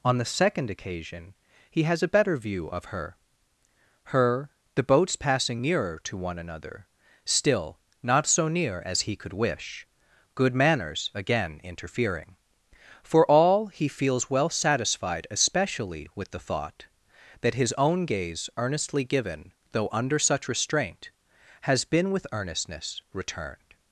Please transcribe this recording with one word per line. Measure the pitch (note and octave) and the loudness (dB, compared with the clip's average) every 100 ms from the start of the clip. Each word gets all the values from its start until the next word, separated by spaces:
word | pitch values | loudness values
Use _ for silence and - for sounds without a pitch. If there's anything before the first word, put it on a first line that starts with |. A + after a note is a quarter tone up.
On | B2 B2 | 2 0
the | |
second | A#2 - F#3+ - B2 | -2 2 2 2 -6
occasion | F#2 F#2+ F2 D#2+ E2+ F2 _ _ _ _ | -6 -8 -8 -8 -14 -16 _ _ _ _
he | E3 | -2
has | D#3 E3+ | 0 0
a | F3+ | 4
better | G3+ G#3 D3+ | 4 2 0
view | G#2+ F#2+ D#2+ | -2 -4 -4
of | F2 - | -8 -8
her | F#2+ D#2+ - _ _ _ _ _ _ _ _ | -8 -8 -12 _ _ _ _ _ _ _ _
her, | - C3+ B2 B2 C#3+ _ _ | -2 2 2 0 -6 _ _
the | - | -4
boats | C3+ C#3 F#3 | 4 4 4
passing | - C#3+ C3 - A#2 | -2 0 0 0 -2
nearer | C3 F3 F#2+ D#2+ | -2 -2 -4 -6
to | - G2+ | -10 -6
one | F2+ E2+ | -6 -6
another; | E2+ D#2+ - - - _ _ _ - | -10 -12 -12 -16 -20 _ _ _ -2
still, | - D3+ A#2 D#2 - _ _ | 2 2 2 -2 -12 _ _
not | A#2+ C3+ - | 2 2 4
so | - D#3+ | 2 2
near | E3+ D3 F2+ | 0 -2 -4
as | - F#2 | -4 -2
he | - G2+ | -2 -6
could | F#2+ | -8
wish, | F2+ A2 - - - - _ _ _ _ - | -2 -2 -2 -10 -14 -18 _ _ _ _ 2
good | C3 | 2
manners | B2+ D3 D3 D#2+ D2 - G2+ | 4 4 2 -2 -8 -8 -6
again | F#2+ A#2+ F2 D2+ | 0 0 0 -8
interfering. | F2+ F2 E2+ - A2+ E2 - - _ _ _ - - - | -14 -12 -8 -2 -2 -2 -10 -20 _ _ _ -20 -20 -20
For | - D#3+ E3 | 2 4 8
all, | D3 E3+ G3 G#3+ | 8 8 6 2
he | - C#3+ | -2 -4
feels | - C3+ B2+ - | 0 0 0 0
well | C3+ D#3+ | 0 0
satisfied | - D#3 C#3+ G#2 - F#2 E2+ - | 0 2 2 0 -2 -4 -6 -6
especially | G2+ - F2 G2 - G2+ D#2 D2 | 0 0 2 -2 -4 -6 -8 -10
with | - F#2 | -10 -8
the | F2 | -10
thought, | - D#2+ D2 - - _ _ _ - - | -4 -4 -4 -12 -20 _ _ _ -20 -2
that | A#2+ A#2 | -2 2
his | B2 | -2
own | - C#3+ F3+ F3 | 2 2 2 0
gaze | G2+ E2+ E2 - - | -2 -2 -8 -8 -4
earnestly | B2 D3 - C#3+ | -2 -2 -2 -2
given, | B2+ C#3 G2+ D#2 D#2+ _ _ | 0 -2 -2 -8 -14 _ _
though | A2+ G#2 | -4 -2
under | G#2+ C3 D3 | -2 0 0
such | - C#3 - | 2 0 0
restraint, | A#2 - D3+ G2 - - _ _ _ - - | -4 0 -2 -2 -8 -20 _ _ _ -20 -8
has | - C3 - | 0 0 2
been | D#3+ F#3+ | 2 2
with | F#3+ - | -2 -4
earnestness | G#2+ F#2 D#2+ - D2+ - - _ | -6 -6 -6 -6 -8 -10 -14 _
returned. | F#2+ - - D2 - _ _ _ | -8 -6 -8 -10 -12 _ _ _